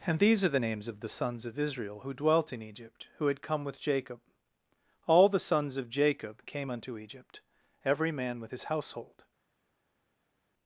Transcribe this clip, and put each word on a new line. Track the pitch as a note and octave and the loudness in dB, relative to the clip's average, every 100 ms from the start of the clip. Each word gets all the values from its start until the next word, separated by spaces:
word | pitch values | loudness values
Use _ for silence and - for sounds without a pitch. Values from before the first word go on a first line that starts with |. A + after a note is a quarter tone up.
And | - D#3+ | 0 4
these | G#3 A3 | 4 4
are | F#3 | 4
the | C#3 | 2
names | A2+ G#2+ G#2+ | 0 -2 -6
of | G#2+ | -8
the | A2 | -6
sons | - B2+ A#2+ | -2 -2 -4
of | A#2 A#2 | -8 -4
Israel | D3 C3 G#2 G#2 | -4 -4 -8 -8
who | B2+ | -10
dwelt | B2+ D3+ E3 D#3+ | 0 4 4 2
in | A#2 | -8
Egypt, | A2 G#2 A2+ _ - _ | -10 -14 -18 _ -20 _
who | D3 | -2
had | C3+ | -2
come | - D#3 | -4 -4
with | C#3+ - | -4 -6
Jacob, | - C#3 C3 A#2+ _ _ _ _ _ _ _ _ - | -2 -2 -2 -16 _ _ _ _ _ _ _ _ 4
all | E3 G3 | 8 8
the | F#3+ | 6
sons | - D#3 D3 C3 | 2 2 0 -4
of | A#2+ | -4
Jacob | B2+ D3 C#3+ G#2+ G#2+ | 2 2 2 -8 -12
came | - C#3+ C3+ | -12 -10 -8
unto | A#2+ A#2+ A2+ | -8 -8 -10
Egypt, | G#2+ C3 - - _ _ _ _ | -12 -18 -20 -20 _ _ _ _
every | C3 C#3+ D#3+ | 0 2 2
man | D3 B2+ A#2+ | 0 -4 -4
with | A2+ | -8
his | B2 | -8
household. | - D#3 - - B2+ _ _ _ _ _ _ _ _ _ _ _ _ _ _ _ | -2 -4 -2 -10 -12 _ _ _ _ _ _ _ _ _ _ _ _ _ _ _